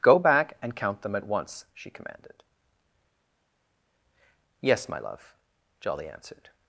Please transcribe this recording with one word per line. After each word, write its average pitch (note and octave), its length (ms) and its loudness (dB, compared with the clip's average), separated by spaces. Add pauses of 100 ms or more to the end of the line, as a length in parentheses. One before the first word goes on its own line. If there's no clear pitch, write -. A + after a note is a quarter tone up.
"Go C3 160 10
back D3+ 440 2
and A#2+ 140 -8
count G2+ 280 -6
them G2+ 120 -6
at G2+ 120 -6
once!" G2+ 380 -6 (100)
she - 160 -18
commanded. - 520 -18 (2250)
"Yes, C3 280 2
my - 100 -8
love!" - 380 -14 (420)
Jolly D2+ 300 -6
answered. - 400 -18 (200)